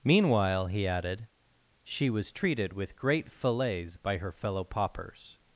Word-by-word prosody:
Meanwhile, 110 - +6
he 100 +1 0
added, 90 +4 -2 0.6
she 140 - 0
was 105 -4 -1
treated 145 - 0
with 100 0 -6
great 145 +4 +1
fillets 115 -9 -1
by 100 +1 -1
her 95 +1 -6
fellow 95 +2 -3
paupers. 90 - -5
100 Hz, 140 wpm, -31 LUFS, 95-125 Hz, 0.6 s, Meanwhile